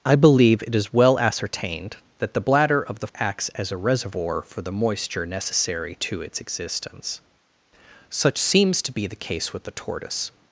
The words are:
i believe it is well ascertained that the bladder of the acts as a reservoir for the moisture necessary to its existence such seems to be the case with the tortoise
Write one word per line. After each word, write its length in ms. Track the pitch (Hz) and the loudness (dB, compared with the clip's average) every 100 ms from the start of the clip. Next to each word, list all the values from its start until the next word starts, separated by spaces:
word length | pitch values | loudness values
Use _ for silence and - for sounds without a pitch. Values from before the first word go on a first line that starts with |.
i 120 | 131 | 4
believe 480 | 143 156 131 117 110 | 8 8 10 8 6
it 100 | - | 2
is 200 | 113 104 | -2 2
well 260 | 120 123 131 | 4 6 6
ascertained 760 | 113 - 101 - 92 82 90 - _ _ | 2 0 -6 -6 -8 -8 -10 -14 _ _
that 160 | 117 | -4
the 80 | - | -2
bladder 400 | 104 139 151 143 | 2 2 2 0
of 200 | - 107 | -2 -8
the 60 | 107 | -10
acts 340 | - 107 - - | -6 -6 -4 -8
as 220 | - 98 | -6 -6
a 60 | 92 | -2
reservoir 640 | 107 127 98 90 85 82 | 0 0 -2 -4 -4 -4
for 180 | - - | -6 -10
the 120 | 90 | -6
moisture 520 | 98 113 101 - - | -2 0 -2 -6 -6
necessary 720 | 85 95 - - - 85 80 85 | -6 -6 -4 -4 -4 -4 -8 -8
to 200 | - 92 | -8 -6
its 180 | 80 - | -8 -10
existence 840 | - - 85 - - - - - _ _ _ _ _ _ - - _ | -10 -10 -8 -8 -10 -12 -12 -12 _ _ _ _ _ _ -20 -20 _
such 260 | - 139 - | -2 0 0
seems 460 | - 190 190 180 | 2 4 4 0
to 100 | - | -4
be 140 | 117 101 | -6 -6
the 100 | - | -8
case 380 | - 82 - | -8 -6 -6
with 100 | - | -8
the 60 | - | -12
tortoise 600 | - - 85 - - - _ _ | -12 -8 -8 -8 -8 -10 _ _